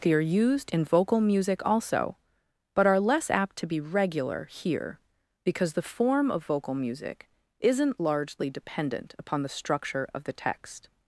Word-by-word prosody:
They 170 - +4
are 155 - +6
used 220 - +2
in 165 -2 +1
vocal 190 +9 +4
music 195 -2 +2
also, 220 +2 +1 0.6
but 195 0 +6
are 190 0 +7
less 270 +11 +2
apt 195 0 +1
to 180 - -5
be 160 -2 -2
regular 165 -3 -1
here - - -5 0.4
because 180 -2 0
the 175 - 0
form 270 +9 +2
of 165 -2 -3
vocal 145 -3 -2
music 130 0 -6 0.3
isn't 270 -1 +3
largely 145 -3 -1
dependent 135 -1 -6
upon 150 -2 -3
the 140 - -5
structure 135 -2 -3
of - - -8
the - - -6
text. - - -7
175 Hz, 160 wpm, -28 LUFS, 150-210 Hz, 0.6 s, are